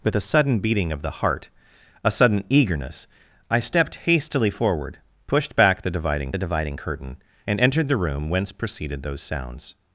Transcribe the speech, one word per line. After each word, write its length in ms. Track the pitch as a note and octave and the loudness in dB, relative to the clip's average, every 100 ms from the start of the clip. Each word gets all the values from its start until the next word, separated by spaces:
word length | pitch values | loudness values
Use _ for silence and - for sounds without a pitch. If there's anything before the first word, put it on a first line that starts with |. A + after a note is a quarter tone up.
With 120 | A2 | 0
a 60 | G2+ | 0
sudden 380 | - D#3 C#3 A2+ | 2 2 4 0
beating 320 | A2 G#2 E2+ | 2 0 0
of 100 | D2+ | -2
the 100 | D2+ | -6
heart, 380 | - F#2 C#2+ - _ _ _ _ _ | -2 -2 -2 -6 _ _ _ _ _
a 80 | A2 | 0
sudden 320 | - B2 G#2 - | 4 4 4 2
eagerness, 580 | C#3 G#2+ D#2 C2 - - _ _ _ _ | 2 4 0 -4 -10 -16 _ _ _ _
I 100 | A#2 | -2
stepped 360 | - E3+ - | 0 0 0
hastily 540 | - - E3+ - C#3 G#2+ | -2 0 2 2 0 0
forward, 480 | - A2+ E2 C2+ - _ _ - | 2 0 0 -4 -12 _ _ -2
pushed 280 | C#3+ - | 0 0
back 260 | - G2+ F#2+ | 4 4 4
the 100 | - | -2
dividing 400 | E2+ D#2 D2 C2+ | -2 -2 -2 -2
the 100 | F#2 | -4
dividing 380 | F2+ D#2+ D2+ | -2 -2 -2
curtain, 420 | C#2 - C#2 C2+ C2+ _ _ | -6 -8 -8 -8 -14 _ _
and 160 | - G2+ | -4 2
entered 280 | B2+ C3+ C#3 | 2 2 0
the 80 | B2+ | 0
room 320 | E2+ C#2+ D2+ | 0 -2 0
whence 220 | F2+ G2 | -2 -2
proceeded 520 | - A2+ - D2 C#2+ | -6 -8 -6 -6 -6
those 180 | C2+ C#2 | -6 -6
sounds. 540 | - D2+ B1+ B1+ - - _ | -6 -6 -6 -12 -14 -18 _